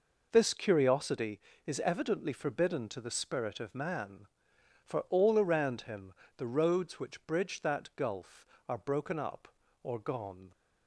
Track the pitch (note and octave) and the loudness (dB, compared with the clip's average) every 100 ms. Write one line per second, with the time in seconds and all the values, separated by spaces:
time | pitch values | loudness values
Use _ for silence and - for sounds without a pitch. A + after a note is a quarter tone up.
0 | _ _ _ A3+ A3 - - E3 C3 C#3 | _ _ _ 4 4 -2 4 6 6 4
1 | - C3 A2 G#2 - - - C#3+ - F3 | 2 -2 -2 -6 -16 -14 -6 0 0 0
2 | B3+ D#3+ D3+ C3 D3 A2 F3+ D#3+ A2 - | -2 -2 -2 -4 -6 0 0 0 -6 -8
3 | A#2 - - D3 A2 - A2+ B2 D#3+ E3 | -6 -6 -4 -4 -4 -6 -10 -6 -6 -4
4 | G#2 G2 G#2 _ _ _ _ _ _ D#3 | -8 -12 -20 _ _ _ _ _ _ -4
5 | - F#3 G#3 G#3+ F#3+ D#3+ C#3 A#2 - G#2 | 0 4 6 6 4 2 2 -2 -8 -10
6 | F#2+ - - - B2 C3+ E3 F3+ F3 - | -10 -20 -20 -8 -2 2 4 2 -2 -8
7 | B2 - - D#3+ F#3+ - D#3+ C#3+ - - | -10 -10 -2 -2 -2 -2 -2 -2 -6 -4
8 | C3 F#2+ - - _ - - A#2+ - C#3+ | -2 -2 -10 -20 _ -18 -8 -4 0 0
9 | - D#3+ B2+ - - _ _ _ - A#2+ | 0 -4 -4 -6 -20 _ _ _ -6 -4
10 | B2+ B2+ G2+ F#2 F#2+ _ _ _ | -2 -4 -6 -10 -18 _ _ _